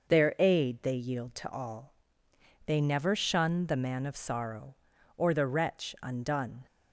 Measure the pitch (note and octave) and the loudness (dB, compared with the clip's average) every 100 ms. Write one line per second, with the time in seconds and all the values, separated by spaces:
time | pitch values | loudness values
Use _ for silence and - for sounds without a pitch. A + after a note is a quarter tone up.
0 | _ E3 D3+ - F#3+ F3 C3 A#2+ C3 C3 | _ 6 6 4 4 6 2 0 -4 -2
1 | A#2+ B2 A#2+ - - C3+ B2 A2 C3+ _ | -2 -4 -6 -10 -10 -8 -8 -10 -14 _
2 | _ _ _ _ _ _ - D3+ D3 C#3+ | _ _ _ _ _ _ -2 2 2 2
3 | E3 G#3 - F3+ D#3+ F3 E3+ C#3 B2+ B2+ | 0 0 0 2 2 0 0 0 -2 -2
4 | C#3 - - A#2 A2+ A2 C3 - _ _ | -4 -8 -6 -4 -4 -8 -14 -20 _ _
5 | _ - F3 D3+ C3+ D3 E3 - - - | _ 0 2 2 0 0 -2 -4 -14 -10
6 | C3 B2 B2 D3 A#2+ A#2 C3 _ _ | -6 -4 -2 -2 -4 -10 -18 _ _